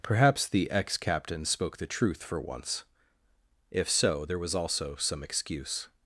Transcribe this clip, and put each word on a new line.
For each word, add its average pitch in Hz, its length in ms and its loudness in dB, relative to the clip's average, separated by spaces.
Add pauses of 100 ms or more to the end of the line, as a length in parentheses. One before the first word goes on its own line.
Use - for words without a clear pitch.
Perhaps 131 440 6
the 92 240 2
ex - 260 0
captain 80 480 -2
spoke - 320 -2
the 85 100 -6
truth - 360 0
for 85 160 -4
once. 62 440 -6 (840)
If 90 200 0
so, 76 360 2
there 87 140 -2
was 87 160 -2
also 80 400 -2
some 71 280 -4
excuse. - 640 -6 (180)